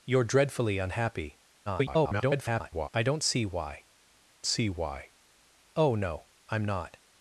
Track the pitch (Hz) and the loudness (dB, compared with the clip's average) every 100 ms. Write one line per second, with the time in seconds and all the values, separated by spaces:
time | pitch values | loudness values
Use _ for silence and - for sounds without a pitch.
0 | - 127 117 135 143 - 113 98 92 104 | 2 2 4 4 4 2 0 0 -2 -2
1 | 117 - 73 - _ _ 104 92 143 151 | -2 -2 -8 -12 _ _ -6 -2 2 2
2 | 143 104 127 143 - 113 - 82 73 113 | 2 2 0 0 0 -2 -2 -6 -2 0
3 | 117 151 - 131 104 87 76 73 - _ | 0 0 0 0 -2 -2 -6 -10 -18 _
4 | _ _ _ _ - - 110 87 78 67 | _ _ _ _ -4 0 -2 -2 -4 -6
5 | - _ _ _ _ _ _ - 156 110 | -12 _ _ _ _ _ _ 2 2 2
6 | 95 76 - _ - 110 104 98 80 - | -2 -4 -12 _ -4 -2 0 -2 -6 -14
7 | _ _ | _ _